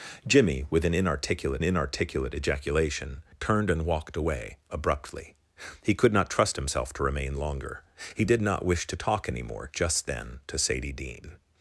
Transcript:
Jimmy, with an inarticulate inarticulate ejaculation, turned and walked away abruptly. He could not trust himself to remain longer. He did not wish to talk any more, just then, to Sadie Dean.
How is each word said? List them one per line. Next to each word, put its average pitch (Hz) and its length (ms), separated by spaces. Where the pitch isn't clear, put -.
Jimmy, 76 440
with 80 160
an 85 80
inarticulate 76 680
inarticulate 82 720
ejaculation, 71 880
turned 107 300
and 80 140
walked 80 320
away 76 420
abruptly. 76 680
He 107 100
could 107 200
not 98 160
trust - 260
himself 67 380
to 71 100
remain 69 320
longer. 69 480
He 117 80
did 113 180
not 101 240
wish 87 220
to - 80
talk - 320
any 60 140
more, 57 320
just - 320
then, 60 420
to 67 100
Sadie 67 340
Dean. 67 420